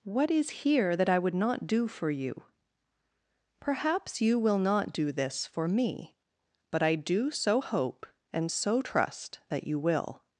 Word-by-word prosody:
What 260 +10 +1
is 310 -2 0
here 255 -12 +3
that 185 +2 +3
I 180 0 +5
would 185 0 0
not 220 +7 0
do 230 +1 +2
for 175 -8 -4
you?'' 135 -3 -5 1.2
Perhaps 305 +1 -1
you 230 +2 +4
will 215 -3 +3
not 195 +1 +1
do 150 -2 -1
this 135 -1 -2
for 165 0 -3
me, 235 +7 -1 0.6
but 160 0 0
I 160 0 +4
do 185 - 0
so 225 -4 +2
hope 130 - -3 0.3
and 165 +1 -2
so 225 +5 +1
trust 265 - -2
that - - -4
you 150 -1 -2
will.' 160 0 -1
195 Hz, 165 wpm, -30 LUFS, 160-240 Hz, 1.2 s, I